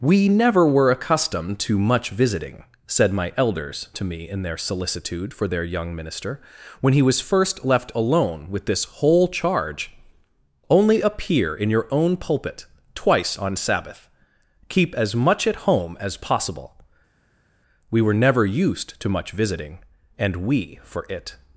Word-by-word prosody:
'We 195 +7 +5
never 205 -4 +5
were 135 -2 +5
accustomed 125 - 0
to 105 +1 0
much 120 +4 +1
visiting,' 125 -5 -2 0.2
said - - +3
my 90 -3 -2
elders 90 - -2
to - - -7
me 85 -3 -7
in 100 +2 -7
their 85 -3 -6
solicitude 90 0 -4
for 105 - -4
their 85 -1 -3
young 85 -1 -6
minister 80 -1 -8 0.4
when 135 0 +3
he 140 0 +5
was 130 0 +4
first 190 +5 +1
left 125 -1 +2
alone 110 - 0
with 100 0 -6
this 95 -2 0
whole 170 +5 +4
charge; 170 - -3 0.7
'only 215 +5 +6
appear 210 -5 0
in 105 0 -3
your 110 +1 +1
own 165 +6 +2
pulpit 155 -5 -5 0.3
twice - - +2
on 95 -1 -4
Sabbath: - - -3 0.6
keep 180 -3 +2
as 110 -1 -1
much 205 - +3
at 210 - -4
home 85 - +1
as 100 -3 -6
possible: - - -4 1.2
we 115 0 +4
were 110 +3 +3
never 125 -5 +5
used 95 - -2
to - - -3
much 95 -3 -3
visiting, 90 -4 -4 0.3
and 95 -3 -1
we 100 - -2
for - - -9
it.' - - -10
110 Hz, 155 wpm, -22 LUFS, -, 1.2 s, only